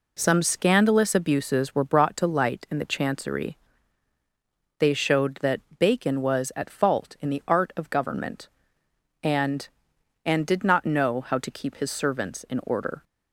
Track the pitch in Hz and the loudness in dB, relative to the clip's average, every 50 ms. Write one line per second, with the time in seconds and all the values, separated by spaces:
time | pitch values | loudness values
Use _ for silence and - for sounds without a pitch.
0 | _ _ _ - - 175 170 170 165 - - - - 175 185 196 214 220 214 214 | _ _ _ -2 2 2 2 4 2 0 -2 0 2 4 4 6 4 4 4 4
1 | 214 - - 190 170 160 143 139 - - 139 131 135 131 _ 143 139 - - 151 | 2 2 0 0 0 2 0 0 0 0 0 0 0 0 _ -2 0 4 4 4
2 | 147 151 - - 180 175 160 147 127 120 127 - - _ 156 147 143 - - - | 4 4 2 -2 -2 0 0 0 0 0 -2 -6 -8 _ -6 -6 -4 -6 -4 -2
3 | 143 135 139 - - - 69 69 - - - _ _ _ _ _ _ _ _ _ | -2 -2 -2 -4 -6 -6 -4 -4 -6 -6 -10 _ _ _ _ _ _ _ _ _
4 | _ _ _ _ _ _ _ _ _ _ _ _ _ _ _ _ 156 147 143 - | _ _ _ _ _ _ _ _ _ _ _ _ _ _ _ _ 2 2 2 0
5 | - - 147 139 139 139 135 - - 135 131 110 _ _ - _ 170 196 247 247 | 0 2 2 2 2 -2 -4 -2 -2 -2 -2 -2 _ _ -2 _ 2 2 2 0
6 | - 147 135 135 131 131 135 131 131 - - - - - - - 202 196 156 - | -2 -2 -2 0 0 0 0 0 -2 -4 -6 -8 -10 -10 -2 0 2 2 2 0
7 | - _ - _ - 143 139 143 _ - 165 175 185 - - - 156 - - 147 | -2 _ -16 _ -6 -6 -6 -6 _ 0 2 2 2 -2 -6 -10 -8 -2 -2 -2
8 | 131 - - - - - - - - _ _ _ _ _ _ _ _ _ _ _ | -2 -2 -6 -6 -6 -8 -10 -12 -18 _ _ _ _ _ _ _ _ _ _ _
9 | _ _ _ _ - 156 147 143 139 139 139 143 - - _ _ _ _ _ _ | _ _ _ _ -2 0 0 0 0 -2 -4 -6 -8 -14 _ _ _ _ _ _
10 | _ _ _ _ _ 160 160 160 151 - 185 185 208 196 180 175 - 160 151 147 | _ _ _ _ _ -2 0 0 0 0 -2 0 2 2 2 2 2 0 0 2
11 | 139 127 120 127 127 - 135 127 - 131 _ - - 139 - - 143 135 - - | 0 0 0 -4 -4 -2 -4 -4 -4 -8 _ -8 -10 -10 -6 -6 -6 -6 -4 -2
12 | - 143 131 127 104 92 - - - _ 127 123 - - 123 101 - - - - | -2 -2 -2 -2 -6 -6 -8 -12 -10 _ -8 -6 -4 -2 -4 -2 -2 -6 -8 -8
13 | _ _ _ _ _ _ | _ _ _ _ _ _